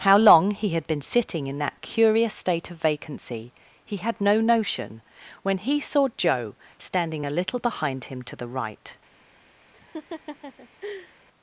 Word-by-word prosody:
How 195 0 +7
long 205 -4 +8
he 210 0 -2
had 165 -3 -3
been 155 -3 -2
sitting 175 - 0
in 135 +1 -6
that 145 - -3
curious 225 -1 +3
state 175 -1 -2
of 170 - -12
vacancy 145 -7 -3 0.3
he 205 - -6
had 225 +3 -4
no 205 +2 +4
notion 220 - 0 0.4
when 195 -1 0
he 280 +9 0
saw 280 -1 +2
Joe 125 - 0 0.2
standing 160 -5 -2
a 140 - -3
little 180 +10 -2
behind 135 - -3
him 130 -1 -9
to 125 - -10
the 120 - -8
right. 120 -3 -7
175 Hz, 145 wpm, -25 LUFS, 140-215 Hz, 0.4 s, long